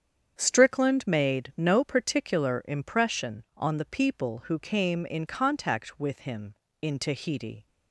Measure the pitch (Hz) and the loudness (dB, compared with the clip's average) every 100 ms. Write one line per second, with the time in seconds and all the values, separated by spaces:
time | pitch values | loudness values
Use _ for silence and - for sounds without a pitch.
0 | _ _ _ - - - 262 - 262 269 | _ _ _ -6 0 6 6 6 2 2
1 | - 160 139 131 - - 170 208 285 262 | 2 2 2 0 -4 0 4 4 4 0
2 | - 294 - 175 135 123 - 143 - 226 | 0 -4 0 0 0 -2 -2 -6 -2 0
3 | 233 - 123 107 - - 156 156 147 - | 0 -2 -6 -8 -16 -4 -2 -2 -4 0
4 | 269 - 127 113 - 160 - 214 185 175 | -2 0 -6 -6 -4 -6 -2 0 0 -2
5 | 170 160 160 - 269 294 - 113 - - | -4 -6 -6 -2 0 0 -2 -2 -4 -6
6 | 143 - - 110 104 - _ _ 156 139 | -6 -4 -8 -8 -10 -16 _ _ -6 -4
7 | - 139 - 139 110 110 _ _ _ | -4 -4 -4 -6 -8 -12 _ _ _